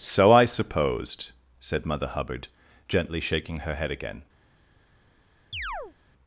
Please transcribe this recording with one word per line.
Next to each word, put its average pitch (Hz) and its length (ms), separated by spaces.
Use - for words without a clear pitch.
"So 101 300
I 120 140
supposed," - 840
said - 260
Mother 73 220
Hubbard, 65 400
gently 82 320
shaking 80 400
her 78 160
head 73 160
again. 58 320